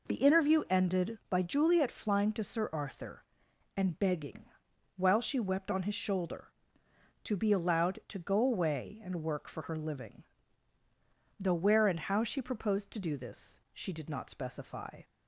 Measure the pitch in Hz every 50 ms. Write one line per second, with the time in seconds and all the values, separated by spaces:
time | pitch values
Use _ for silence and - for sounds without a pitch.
0 | _ - 208 - 262 285 302 330 294 294 311 320 - - 185 185 185 175 180 185
1 | 180 196 226 - _ _ 190 180 185 175 - 285 302 330 349 339 294 - - -
2 | - 214 202 202 202 214 208 226 208 - - 226 214 - - 151 143 139 - -
3 | 127 101 76 - _ _ _ _ _ _ _ _ _ _ _ 190 190 185 160 _
4 | 202 185 180 160 151 127 - - - - - _ _ _ _ _ _ _ _ -
5 | 180 185 196 226 226 - - 262 214 185 190 196 - - 175 190 170 202 208 -
6 | - - 196 185 175 156 - - - - _ _ _ _ _ _ _ _ _ _
7 | _ _ _ _ _ - 214 175 220 214 208 185 165 180 170 165 170 180 190 -
8 | _ - - 190 165 - 196 208 240 269 240 185 170 156 147 131 107 - - 220
9 | 214 185 185 170 151 160 151 147 _ - - 160 156 - 160 160 151 160 151 131
10 | 120 110 - - - _ _ _ _ _ _ _ _ _ _ _ _ _ _ _
11 | _ _ _ _ _ _ _ _ 175 190 180 165 170 202 214 220 220 202 170 165
12 | - - 196 214 233 - - 277 240 - 254 214 - 214 196 202 - _ - 220
13 | 175 165 147 131 127 113 104 - - - - - _ _ _ - - - 165 156
14 | 147 156 151 127 - - - - 127 127 - - 135 - - 113 - - - -
15 | - _ _ _ _